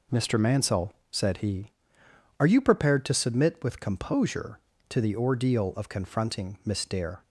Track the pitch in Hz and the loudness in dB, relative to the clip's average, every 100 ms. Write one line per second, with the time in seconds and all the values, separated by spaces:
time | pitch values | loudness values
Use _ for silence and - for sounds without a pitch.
0 | _ 120 - 113 110 139 - 101 87 _ | _ -2 2 2 4 2 2 0 -2 _
1 | _ - 101 90 104 95 98 _ _ _ | _ -2 -2 -2 -4 -4 -8 _ _ _
2 | - - _ _ 147 254 254 214 147 143 | -20 -20 _ _ 4 6 6 4 4 2
3 | - 131 123 117 160 - 127 - 110 95 | 0 -2 0 2 0 0 -8 -6 -6 -6
4 | - 277 196 - - - _ _ _ 131 | -2 0 0 -2 -10 -14 _ _ _ -2
5 | 110 104 123 127 127 120 95 - 101 101 | 0 0 -2 0 0 0 0 -4 -8 -8
6 | 95 - 113 - 92 101 - 98 - 95 | -4 -4 -4 -4 -8 -6 -4 -4 -4 -4
7 | 82 87 _ | -4 -8 _